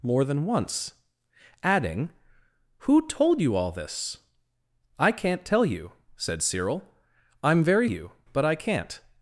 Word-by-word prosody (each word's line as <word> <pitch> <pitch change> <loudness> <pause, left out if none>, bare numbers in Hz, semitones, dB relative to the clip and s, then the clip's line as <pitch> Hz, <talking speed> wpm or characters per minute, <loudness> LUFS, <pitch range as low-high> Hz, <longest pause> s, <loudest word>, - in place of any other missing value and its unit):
more 125 +2 +2
than 145 +2 -1
once, 230 +3 -2 0.7
adding, - - +1 0.7
"Who 310 +3 +4
told 330 +1 +3
you 125 -9 +2
all 90 -1 0
this?" - - -6 0.8
"I 215 - +6
can't 185 -5 -2
tell 220 +3 +4
you," 85 - -5 0.2
said 80 -1 -3
Cyril. - - 0 0.6
"I'm 160 +3 +5
very 200 +8 +5
you, - - -4 0.2
but 140 +1 +1
I 155 +1 +3
can't." 155 - -4
160 Hz, 135 wpm, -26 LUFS, -, 0.8 s, I